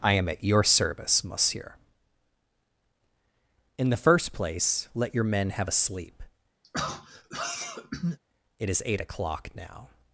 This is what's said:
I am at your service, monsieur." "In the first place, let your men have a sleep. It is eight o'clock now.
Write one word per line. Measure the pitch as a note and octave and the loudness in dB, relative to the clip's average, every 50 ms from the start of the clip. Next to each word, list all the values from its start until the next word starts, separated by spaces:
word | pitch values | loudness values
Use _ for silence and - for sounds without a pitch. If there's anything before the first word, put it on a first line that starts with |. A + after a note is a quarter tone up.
I | - G#2 G2+ | 4 4 4
am | G2 F#2 | 4 2
at | E2+ D#2+ - - | 0 -2 -2 0
your | G2 G#2 G#2 G2+ | 4 4 4 6
service, | - - - F#2 E2 D#2+ - - - - - - | 6 4 4 4 2 -2 -6 0 2 2 2 2
monsieur." | F#2 - - - - - - - - - - _ _ _ _ _ _ _ _ _ _ _ _ _ _ _ _ _ _ _ _ _ _ _ _ _ _ _ _ _ _ _ _ _ _ _ _ _ _ _ | -2 0 0 0 0 0 -4 -10 -12 -18 -20 _ _ _ _ _ _ _ _ _ _ _ _ _ _ _ _ _ _ _ _ _ _ _ _ _ _ _ _ _ _ _ _ _ _ _ _ _ _ _
"In | - B2+ C3 | 0 2 2
the | A#2+ | 2
first | - - D#3 E3+ E3+ - - | 4 6 4 4 6 2 -4
place, | - - G2 D#2+ E2 F2 - - - - - - - | -4 -4 -4 -4 0 0 2 2 2 0 -4 -6 -4
let | A#2 A#2+ - - | -4 -4 0 0
your | A#2 A2+ | 0 2
men | G#2+ G#2 G2+ G2 F#2+ | 2 2 2 0 0
have | - - G2 | -2 -2 -2
a | F#2+ | 0
sleep. | - - - - F#2+ F#2 E2+ E2 - - - - _ _ _ _ _ _ _ _ - - - - - - - - - - _ _ - - - - - - - - - - - - - - - E3+ E3+ _ _ _ _ _ _ _ _ _ | 2 2 2 0 -2 -6 -10 -12 -14 -18 -18 -18 _ _ _ _ _ _ _ _ -8 -6 -6 -6 -8 -12 -16 -20 -20 -20 _ _ -10 -8 -8 -6 -6 -8 -8 -10 -10 -14 -12 -12 -8 -4 -4 -4 -4 _ _ _ _ _ _ _ _ _
It | A2+ F#2+ | -4 -2
is | F#2 - - | -2 -2 0
eight | - G#2 - | -2 -2 -2
o'clock | - - - - F#2+ E2 D#2 - - - - | -4 -8 -6 -6 -4 -4 -4 -6 -8 -14 -14
now. | G#2+ F#2 - - - B2+ - _ _ _ _ | -14 -16 -14 -16 -18 -20 -20 _ _ _ _